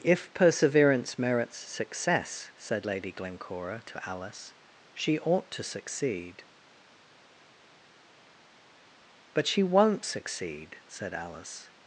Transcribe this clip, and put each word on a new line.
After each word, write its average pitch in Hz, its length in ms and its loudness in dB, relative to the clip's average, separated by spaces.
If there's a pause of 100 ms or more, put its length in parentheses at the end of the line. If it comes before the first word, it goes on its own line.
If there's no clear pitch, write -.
"If - 300 2
perseverance 147 840 6
merits 123 380 0
success," - 960 -4
said 107 320 -4
Lady 98 260 -4
Glencora 92 760 -8
to - 220 -12
Alice, 92 440 -10 (400)
"she 156 260 -2
ought 180 320 0
to - 120 -10
succeed." 92 800 -6 (3000)
"But 151 120 0
she - 160 2
won't 196 440 4
succeed," 78 720 -8 (100)
said 92 260 -8
Alice. 82 580 -12 (160)